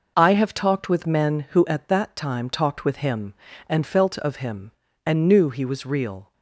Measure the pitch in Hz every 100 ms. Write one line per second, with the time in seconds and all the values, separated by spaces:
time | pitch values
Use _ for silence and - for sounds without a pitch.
0 | _ - 170 202 214 - 196 190 - 175
1 | 165 156 151 151 143 180 - 156 - 190
2 | 214 - 147 123 123 - 151 - 147 131
3 | 143 113 101 - - - - 160 147 190
4 | 190 - 147 - 131 104 101 _ _ _
5 | - 160 165 202 156 120 127 135 131 143
6 | 117 95 98 _